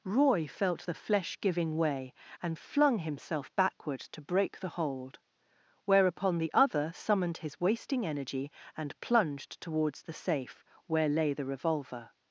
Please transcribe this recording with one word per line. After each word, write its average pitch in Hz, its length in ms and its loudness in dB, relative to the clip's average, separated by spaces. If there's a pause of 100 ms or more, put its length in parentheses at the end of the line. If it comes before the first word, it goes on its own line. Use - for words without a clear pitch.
Roy 208 440 2
felt 180 400 -2
the 170 80 -4
flesh - 480 -2
giving 165 340 0
way 143 380 0 (300)
and 165 160 -2
flung 285 400 2
himself 151 560 -4
backward 156 460 0
to - 200 -14
break 185 380 0
the 185 100 -6
hold, 135 500 -6 (680)
whereupon 190 520 4
the 165 160 0
other 165 400 4
summoned 180 460 0
his - 200 -8
wasting 226 460 0
energy 143 460 -4 (260)
and 151 240 -6
plunged 165 580 0
towards 156 440 -2
the 160 100 -12
safe, 139 500 -4 (220)
where 160 240 2
lay 151 240 2
the 139 120 -4
revolver. 135 680 -4 (200)